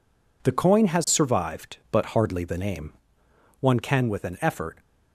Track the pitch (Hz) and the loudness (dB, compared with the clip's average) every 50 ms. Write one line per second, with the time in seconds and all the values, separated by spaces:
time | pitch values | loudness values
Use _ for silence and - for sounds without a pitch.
0 | _ _ _ _ _ _ _ _ _ 131 127 - - 175 202 220 220 180 151 175 | _ _ _ _ _ _ _ _ _ -2 0 2 4 4 6 6 4 2 2 0
1 | 147 - - - 156 123 123 95 85 82 78 - - _ - _ _ _ - 110 | 0 2 2 0 2 2 0 -2 -2 -4 -8 -12 -14 _ -20 _ _ _ 0 0
2 | - - - 113 110 101 92 90 87 82 92 85 95 104 90 78 76 76 - _ | 0 2 0 0 0 2 0 -4 -4 -4 -4 -4 -4 -6 -6 -6 -10 -12 -14 _
3 | _ _ _ _ _ _ _ _ _ _ _ _ - 131 127 117 - - 147 131 | _ _ _ _ _ _ _ _ _ _ _ _ 2 2 2 2 0 0 0 0
4 | 127 113 101 98 - 92 90 - - 165 - - 82 82 - _ _ _ _ _ | 0 0 -2 -4 -4 -8 -6 -2 -2 -2 -2 -4 -10 -10 -10 _ _ _ _ _
5 | _ _ | _ _